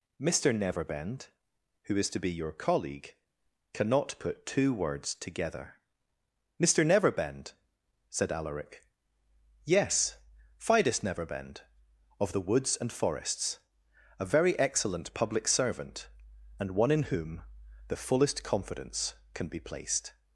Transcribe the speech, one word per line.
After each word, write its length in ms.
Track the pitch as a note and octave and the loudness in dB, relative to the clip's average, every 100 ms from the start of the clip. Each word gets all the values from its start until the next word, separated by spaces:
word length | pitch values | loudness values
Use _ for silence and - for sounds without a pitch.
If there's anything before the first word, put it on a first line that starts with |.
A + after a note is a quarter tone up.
| _ _ | _ _
Mister 340 | C#3+ F3 D3 | 0 4 4
Neverbend, 720 | A2 F#2+ F2 D#2+ D2+ E2 C3 - _ _ _ _ _ | 2 0 -2 -4 -4 -6 -8 -12 _ _ _ _ _
who 120 | - G2+ | -2 0
is 120 | G2 | 0
to 100 | G#2 | -2
be 120 | F2+ | -2
your 200 | E2+ D#2 | -4 -6
colleague, 640 | - - E3+ D#2 C#2+ - _ _ _ _ _ _ | -2 0 0 -2 -10 -14 _ _ _ _ _ _
cannot 420 | - G#2+ C3+ - - | -4 2 2 2 -6
put 300 | - - - | -6 -6 -2
two 260 | - C3+ | 2 2
words 400 | A2+ D#2+ C#2+ - | 2 -2 -2 -6
together.' 640 | - - F2 E2 D2 C2 - _ _ _ _ _ _ _ _ | -8 -8 -4 -4 -6 -14 -18 _ _ _ _ _ _ _ _
'Mister 260 | E3+ - | 2 4
Neverbend!' 720 | D#3 G3+ E3 - D2+ C#2 C#2+ _ _ _ _ _ _ | 6 6 6 2 -4 -6 -14 _ _ _ _ _ _
said 220 | - F#2+ | -2 0
Alaric. 520 | D#2+ D#2 D2 - - _ _ _ _ _ _ _ _ | 0 -4 -6 -8 -16 _ _ _ _ _ _ _ _
'Yes, 540 | - F#3 - - - - - - - _ | 2 2 2 0 -2 -6 -20 -20 -20 _
Fidus 460 | - A3+ C#3 - | 4 4 4 2
Neverbend, 580 | G#2 E2+ E2 C#2 C#2 - - _ _ _ _ _ | -2 -2 -4 -6 -10 -16 -20 _ _ _ _ _
of 120 | G2+ | 0
the 100 | G2+ | 0
Woods 360 | F2 B2 C3 - | 2 2 2 -2
and 140 | A#2 | -4
Forests; 680 | - F#2+ D2 - - - - _ _ _ _ _ - | 0 0 0 -4 -4 -4 -6 _ _ _ _ _ -6
a 80 | |
very 320 | F#2+ D3 F3+ - | 2 4 4 2
excellent 560 | C3+ - G#2+ F2 - | 0 2 -2 -4 -6
public 340 | - G#2+ A2 - | -2 0 0 2
servant, 600 | - B2 - C#2 - - - - - - - | 2 2 -2 -8 -12 -16 -20 -20 -20 -20 -6
and 120 | G2 | -2
one 180 | F#2+ A#2+ | 2 4
in 140 | D#3 | 4
whom 400 | C#3 F#2 D#2+ E2+ - - - - - | 2 -2 -4 -10 -12 -18 -20 -20 -8
the 80 | |
fullest 480 | - - C3 C#3 - | -6 0 4 4 2
confidence 680 | - G#2 - - C2+ - - - - | -2 -2 -2 -8 -6 -6 -6 -8 -18
can 120 | - E2+ | -8 -6
be 120 | E2 | -6
placed. 540 | - C#2 - - - _ _ | -8 -10 -4 -4 -4 _ _